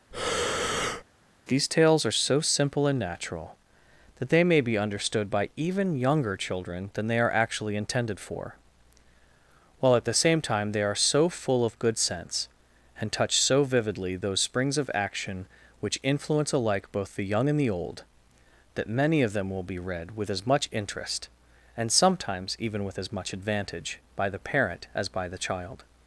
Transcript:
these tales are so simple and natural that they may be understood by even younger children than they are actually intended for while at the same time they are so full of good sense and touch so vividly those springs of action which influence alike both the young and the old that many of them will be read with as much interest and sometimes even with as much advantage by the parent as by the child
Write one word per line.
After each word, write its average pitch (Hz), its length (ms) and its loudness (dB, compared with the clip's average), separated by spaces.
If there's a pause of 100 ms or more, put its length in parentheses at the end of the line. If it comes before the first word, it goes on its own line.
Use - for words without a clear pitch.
(1500)
these 135 220 0
tales 160 360 6
are 113 60 2
so 131 300 2
simple 143 460 0
and 135 120 2
natural 85 560 -6 (640)
that 127 120 -2
they 165 120 6
may 170 160 6
be 117 180 2
understood 101 540 -2
by 101 240 0
even 185 400 -2
younger 127 400 2
children 90 600 -6
than 107 120 -2
they 117 120 2
are 117 120 2
actually 107 460 0
intended 107 420 -2
for - 380 -10 (1200)
while 127 160 6
at 113 80 2
the 117 100 0
same 165 280 4
time 104 320 0
they 107 80 0
are 101 140 0
so 160 340 2
full 127 340 0
of 113 160 -2
good 113 180 0
sense - 520 -4 (500)
and 107 140 -4
touch - 260 2
so 135 240 4
vividly 104 540 0
those 95 240 -2
springs 131 360 0
of 143 160 -2
action 98 520 -4 (340)
which - 240 -4
influence 143 480 0
alike 110 400 0
both 98 240 -2
the 104 100 -2
young 107 220 2
and 147 100 2
the 139 120 2
old 87 340 -4 (720)
that - 140 -4
many 143 320 2
of 113 100 2
them 98 180 -2
will 95 140 -4
be 92 160 -6
read 87 380 -8
with 101 120 -4
as 98 160 -4
much 139 280 2
interest - 560 -6 (480)
and 117 160 -2
sometimes 101 680 2
even 104 240 -2
with 98 160 -4
as 95 140 -6
much 95 180 -4
advantage 98 720 -4 (160)
by 101 100 0
the 95 120 -4
parent 110 540 -2
as 98 140 -2
by 90 220 -4
the 92 80 -10
child 92 480 -6 (200)